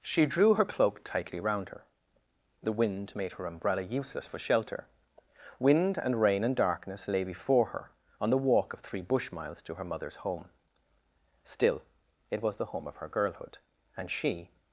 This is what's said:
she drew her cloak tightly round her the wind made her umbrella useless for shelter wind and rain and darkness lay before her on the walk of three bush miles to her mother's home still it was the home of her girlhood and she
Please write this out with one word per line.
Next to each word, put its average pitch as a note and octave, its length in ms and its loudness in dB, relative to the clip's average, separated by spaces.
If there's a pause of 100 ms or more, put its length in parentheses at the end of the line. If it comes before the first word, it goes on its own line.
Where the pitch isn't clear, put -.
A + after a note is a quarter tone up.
she - 240 4
drew G3 300 4
her A2 120 4
cloak - 380 2
tightly - 380 -4
round G2+ 300 -2
her - 120 -16 (800)
the A2 100 0
wind G2+ 420 -2
made F#2+ 180 -4
her F#2 140 -8
umbrella F#2 340 0
useless A#2+ 460 -6
for - 120 -10
shelter - 480 -2 (720)
wind E3 400 4
and B2 220 0
rain G2+ 240 4
and B2+ 100 0
darkness F#2+ 540 -2
lay F#2+ 160 2
before A2+ 420 2
her - 240 -10 (300)
on G#2+ 100 2
the C3 60 4
walk C3 360 2
of - 80 -12
three F#2+ 220 -8
bush B2+ 300 -2
miles D#2+ 300 -8
to D#2+ 120 -8
her F#2 100 -6
mother's D#2 320 -6
home F2 320 -8 (920)
still F2+ 400 0 (480)
it G#2+ 120 -4
was G#2+ 140 -2
the A2 100 -4
home D#2+ 200 -8
of D2 100 -12
her D#2 120 -10
girlhood - 500 -4 (380)
and F#2+ 140 -8
she F2 400 -4 (220)